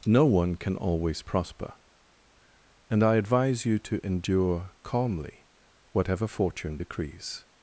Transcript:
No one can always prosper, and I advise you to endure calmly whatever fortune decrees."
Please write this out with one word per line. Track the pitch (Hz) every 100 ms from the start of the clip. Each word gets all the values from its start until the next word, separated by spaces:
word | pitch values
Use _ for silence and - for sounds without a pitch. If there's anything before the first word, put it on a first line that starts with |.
No | 107 120
one | 151 95 87
can | 87 -
always | 92 90 82 82 78
prosper, | - 95 87 - - - _ _ _ _ _ _ _ _ _ _ _
and | 107
I | 110
advise | 113 104 123 131 123
you | 120 107
to | - 107
endure | 98 90 92 95 92 87 92 _
calmly | - 120 123 87 71 - _ _ _ _ _
whatever | 101 92 92 107
fortune | - 92 - 80 76
decrees." | 85 - 76 - - - _ _